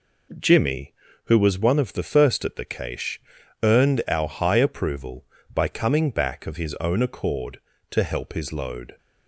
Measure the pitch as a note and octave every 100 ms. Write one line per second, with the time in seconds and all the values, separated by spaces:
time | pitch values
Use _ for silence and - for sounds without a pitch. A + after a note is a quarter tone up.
0 | _ _ _ F3 - D#3 C#2+ C2 C#2 _
1 | _ _ - A2+ G2+ F#2 A2+ D3 A#2+ -
2 | - D3 C#3+ - - - B1+ - B1 B1
3 | - - _ - _ _ A2 A2+ C#3 C3+
4 | - E2 D2+ - F2 G#2+ C#3+ - E2 C#2+
5 | C2 B1+ _ _ _ - D#2+ - A2+ D3+
6 | D#3 E2 C2+ - - D#2 D#2 - E2+ F#2+
7 | B2 - F2+ C#2 B1 - _ _ _ -
8 | F2 D2+ B1+ E2 D2 D2+ C2 B1 B1 -
9 | _ _